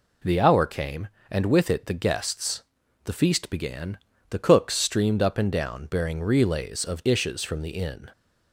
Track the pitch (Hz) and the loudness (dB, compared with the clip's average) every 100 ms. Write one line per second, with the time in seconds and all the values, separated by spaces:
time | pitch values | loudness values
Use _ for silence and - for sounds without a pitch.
0 | _ _ 92 87 139 127 78 - 69 76 | _ _ -2 4 6 4 2 -4 -6 -8
1 | 101 _ _ 98 95 160 170 82 - 87 | -12 _ _ -2 2 2 2 -2 -2 -2
2 | 98 73 - - - - _ _ _ _ | 0 -2 -4 -6 -6 -8 _ _ _ _
3 | - - 175 175 - 90 76 64 87 101 | -10 0 2 0 -4 -6 -6 -8 -8 -10
4 | _ _ _ - - 143 - - - 107 | _ _ _ -4 6 6 6 -4 0 2
5 | 104 107 98 - 104 90 67 64 73 90 | 2 2 2 2 0 0 -4 -8 -4 -2
6 | 82 80 90 135 107 78 53 52 - 90 | -2 -2 0 2 4 0 -4 -8 -6 -2
7 | 123 123 - 60 - 80 78 90 85 - | 0 0 0 -6 -6 -6 -4 -4 -6 -6
8 | - _ _ _ _ | -16 _ _ _ _